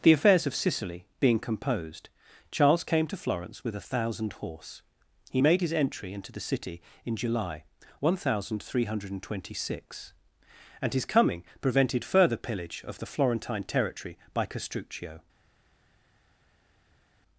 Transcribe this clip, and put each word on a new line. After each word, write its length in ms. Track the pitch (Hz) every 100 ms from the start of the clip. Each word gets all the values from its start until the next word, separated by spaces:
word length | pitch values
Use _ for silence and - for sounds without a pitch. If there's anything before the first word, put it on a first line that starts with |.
The 100 | 170
affairs 340 | 151 208 185 143
of 80 |
Sicily 500 | - 180 - 92 87 - _
being 180 | 131 113
composed, 720 | - 110 - 110 80 78 - _ _ - _
Charles 340 | - 143 165
came 220 | - 160
to 120 | 160 -
Florence 460 | - 90 87 -
with 120 | 120
a 120 | 104 -
thousand 460 | 123 113 110 110
horse. 480 | - 95 80 - - _ _ _ _ -
He 140 | 127
made 180 | 143 180
his 140 | 165
entry 400 | 160 139 - 92
into 180 | 101 -
the 80 | 110
city 420 | - 131 - 85 - -
in 140 | - 110
July, 460 | 117 117 92 78 - _ - _
one 160 | 151
thousand 480 | 185 135 107 - 107
three 220 | - 127
hundred 380 | 104 110 98 95
twenty 540 | - 101 - - - 78
six, 360 | _ - - _ _ _ _ - - -
and 100 | 127
his 140 | 127 -
coming 380 | 220 185 87 - -
prevented 420 | 135 123 127 127
further 320 | - 185 165 113
pillage 480 | - 104 85 - -
of 120 | 104
the 80 | -
Florentine 560 | - 131 117 - 107
territory 560 | 95 139 101 - 90 85 -
by 100 | 117
Castruccio. 760 | 110 123 - 113 - - 82 80 _ _ _ _ _ _ _ _ _ _ _ _ _ _ _ _ _ _ _ _ _